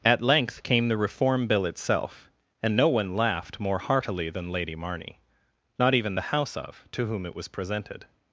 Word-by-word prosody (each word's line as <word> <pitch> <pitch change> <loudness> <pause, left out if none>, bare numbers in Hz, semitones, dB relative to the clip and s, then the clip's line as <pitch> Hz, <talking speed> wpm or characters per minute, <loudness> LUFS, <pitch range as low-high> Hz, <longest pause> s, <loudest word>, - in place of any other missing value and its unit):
At 120 +1 +6
length 135 -1 +4
came 120 -2 +4
the 115 -1 +1
Reform 125 +5 +1
Bill 105 -3 +3
itself, 85 - -3 0.3
and 110 -1 +2
no - - +6
one 105 -6 0
laughed 110 -5 -1
more 100 -2 -1
heartily 95 -7 -1
than 90 +1 -7
Lady 85 -3 -3
Marney; 85 0 -8 0.6
not 125 +1 +5
even 105 -6 +2
the 95 - -3
House 145 -4 0
of - - -10
to 120 -2 -2
whom 105 -4 -4
it 85 - -9
was - - -8
presented. 105 +2 -6
105 Hz, 185 wpm, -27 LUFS, 90-120 Hz, 0.6 s, At